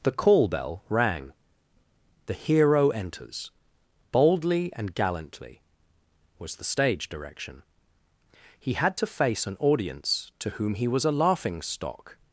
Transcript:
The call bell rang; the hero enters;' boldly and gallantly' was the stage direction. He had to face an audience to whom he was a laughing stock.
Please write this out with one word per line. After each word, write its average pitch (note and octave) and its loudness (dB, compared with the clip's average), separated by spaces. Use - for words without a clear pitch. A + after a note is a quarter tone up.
The C3+ 2
call F3+ 6
bell D#2 -6
rang; F#2+ 0
the G#2 -6
hero D3 4
enters;' F2+ -8
boldly E3+ 4
and G2+ -6
gallantly' D#2+ -4
was E2+ -10
the - -14
stage C3 0
direction. C#2+ -12
He B2+ -4
had F3+ 0
to G#3+ -2
face B2 -2
an G2 -6
audience G#2 0
to G#2+ -4
whom G#2 -2
he A#2 -2
was B2 0
a D#3 2
laughing D3 0
stock. - -10